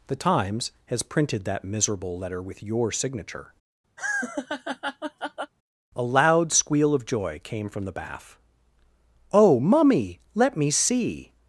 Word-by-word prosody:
The - - -4
Times 110 +6 -1 0.2
has 120 -3 -2
printed 135 - -2
that 100 -2 -5
miserable 95 -2 -2
letter 90 0 -8
with 95 +1 -14
your 110 +1 -2
signature." 130 +6 -6 2.4
A 125 - -4
loud 160 +6 +4
squeal 150 0 +4
of 135 -5 0
joy - - -5
came 105 -2 -8
from 105 0 -9
the 95 - -8
bath. - - -12 1.0
"Oh, 205 - +8
Mummy! 190 - +4
Let 250 +5 +3
me 145 -1 0
see!" 145 - +1
120 Hz, 125 wpm, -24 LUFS, 100-150 Hz, 2.4 s, Oh